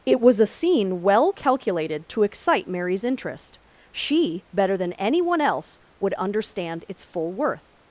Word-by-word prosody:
It 260 - +3
was 245 -1 +6
a 220 - +6
scene 205 - +1
well 215 - +5
calculated 170 - -2
to 215 - +1
excite 315 - +1
Mary's 180 +3 -3
interest. 255 +1 -5 0.3
She, 290 - 0
better 195 -1 +1
than 185 -2 -3
anyone 345 - +1
else, 285 - -1 0.2
would 195 - -1
understand 185 -4 -4
its 195 - -10
full 170 -1 -6
worth. 295 +11 -4
205 Hz, 150 wpm, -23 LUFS, 180-265 Hz, 0.3 s, was